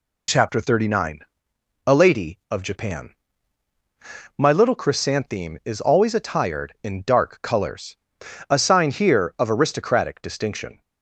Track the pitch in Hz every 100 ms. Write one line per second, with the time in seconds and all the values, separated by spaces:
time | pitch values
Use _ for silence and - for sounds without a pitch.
0 | _ _ - 135 110 120 - 113 107 104
1 | 80 76 _ _ _ _ _ _ - 143
2 | 185 127 80 - _ 104 92 - 107 78
3 | 60 _ _ _ _ _ _ _ _ _
4 | - - - - 143 156 240 247 - 139
5 | - 139 - 104 82 78 - 107 - 160
6 | 226 220 - 165 107 76 71 _ 107 95
7 | 95 123 85 - - 113 80 50 - -
8 | _ _ - - - 139 - 185 156 -
9 | 208 117 85 - 113 110 147 - - 117
10 | 76 - 87 - 107 - - - _ _